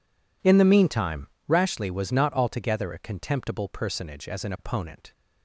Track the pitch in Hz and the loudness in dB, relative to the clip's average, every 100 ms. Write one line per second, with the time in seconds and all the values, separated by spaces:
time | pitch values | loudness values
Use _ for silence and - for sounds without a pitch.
0 | _ _ _ _ 185 196 190 202 185 117 | _ _ _ _ 4 6 8 6 4 2
1 | 87 76 71 _ - 165 185 - 98 90 | -2 -4 -10 _ 0 0 0 -2 -4 -4
2 | 95 127 147 139 123 123 113 107 95 85 | -2 0 0 0 -2 -2 -4 -2 -4 -8
3 | - 98 - 143 - 98 101 - 104 - | -10 -10 -4 -4 -4 -6 -6 -6 -6 -6
4 | 85 73 - 92 104 92 - 113 85 - | -8 -10 -10 -8 -6 -6 -4 -4 -6 -12
5 | - _ _ _ | -20 _ _ _